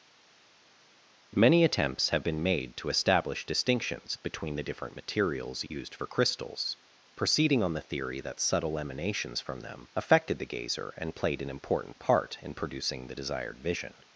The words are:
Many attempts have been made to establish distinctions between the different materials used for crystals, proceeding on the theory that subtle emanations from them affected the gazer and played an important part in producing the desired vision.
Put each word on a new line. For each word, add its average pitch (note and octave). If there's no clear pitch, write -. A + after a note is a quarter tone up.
Many D3+
attempts D2
have D#2
been D#2
made C#2+
to D2+
establish D#2+
distinctions -
between -
the D2
different C#2
materials C2+
used C#2
for -
crystals, -
proceeding C#3
on E2+
the D2+
theory C2+
that C2
subtle D#2+
emanations C#2+
from B1+
them -
affected -
the C2
gazer A#1
and E2
played D2+
an C#2
important C2+
part -
in D2
producing C2+
the -
desired B1+
vision. E2